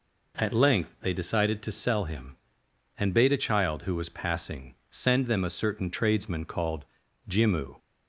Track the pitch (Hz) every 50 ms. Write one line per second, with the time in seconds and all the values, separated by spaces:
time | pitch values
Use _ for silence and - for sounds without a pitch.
0 | _ _ _ _ _ _ _ - 110 101 - 110 135 143 127 95 78 - - _
1 | - 101 90 90 87 - - 107 104 104 110 107 - 113 101 - - 127 113 107
2 | 92 78 78 67 65 67 69 _ _ _ _ _ _ _ _ _ _ _ _ -
3 | 104 98 90 113 123 135 139 127 - - 110 104 95 82 78 76 - 98 90 85
4 | 82 - - - - 87 85 82 - - 78 67 65 64 - _ _ _ - -
5 | - 127 123 131 131 117 113 98 92 92 - - - 107 101 - 98 90 - -
6 | 117 107 110 104 - - 87 80 80 - - 95 82 82 80 76 - _ _ _
7 | _ _ _ _ _ - 87 104 117 110 90 78 69 - - - _ _ _ _
8 | _